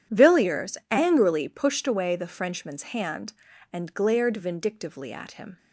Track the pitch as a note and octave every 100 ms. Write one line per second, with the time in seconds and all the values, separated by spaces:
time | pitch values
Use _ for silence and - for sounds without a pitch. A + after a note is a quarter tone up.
0 | _ G#3 D4 F4 F#3 C#3+ F3 - _ A3
1 | F4 D#4+ F#3+ D#3+ C#3 - C#4+ C#4 C#4 G3+
2 | F3+ F3 F3 - F3+ F3+ D#3+ C#3+ - A#3+
3 | F3 D#3 - _ _ - _ F3 F3 -
4 | G#3 A#3 A#3+ G#3+ F3+ E3+ G#3+ G#3+ D#3+ C#3
5 | C3 C#3 B2 - - F3+ _